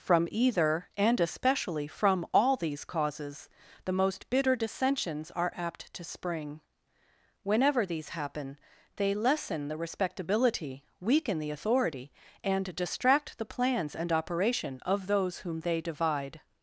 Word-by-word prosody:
From 170 -2 +4
either, 180 -9 +2
and 220 +1 +4
especially 170 - +1
from 190 +1 +2
all 260 +5 +6
these 155 - -4
causes, 150 -2 -4 0.3
the 185 - -2
most 190 +1 0
bitter 260 +1 +4
dissensions 225 - -1
are 175 0 -1
apt 170 -1 -6
to 175 - -8
spring. 155 -3 -6 0.8
Whenever 240 +4 +4
these 165 -4 -6
happen, 145 -2 -6 0.4
they 200 -1 +1
lessen 210 - 0
the 155 - -4
respectability, 175 - -1 0.2
weaken 240 - +2
the 150 -1 -3
authority, 150 - 0 0.3
and 195 -1 0
distract 260 - +2
the 225 - -3
plans 245 - 0
and 165 +1 -2
operation 170 - 0
of 190 0 0
those 195 -3 +1
whom 165 -2 -5
they 165 0 -1
divide. 155 -2 -2
180 Hz, 135 wpm, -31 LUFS, 155-220 Hz, 0.8 s, all